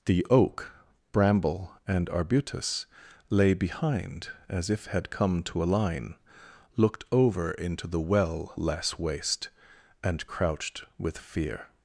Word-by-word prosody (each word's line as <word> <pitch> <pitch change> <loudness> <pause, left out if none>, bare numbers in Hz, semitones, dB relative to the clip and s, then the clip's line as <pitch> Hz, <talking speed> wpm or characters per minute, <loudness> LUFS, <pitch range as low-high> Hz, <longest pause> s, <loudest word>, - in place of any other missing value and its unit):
The 90 -3 +3
oak, - - +5 0.4
bramble, 95 -3 +3
and 90 -3 0
arbutus 90 - 0 0.4
lay 100 -1 +6
behind, 100 - -3 0.2
as 90 0 -3
if 105 0 -1
had - - -3
come 90 -4 +1
to 85 -3 -3
a 85 - +1
line, 95 -2 0 0.6
looked 110 -1 +3
over 110 -10 +4
into 85 0 -5
the 85 -1 -2
well 85 -1 +1
less - - -1
waste 80 -3 -1 0.5
and 80 -4 -2
crouched 80 -3 -3
with - - -4
fear. - - -6
90 Hz, 125 wpm, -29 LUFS, 85-105 Hz, 0.6 s, lay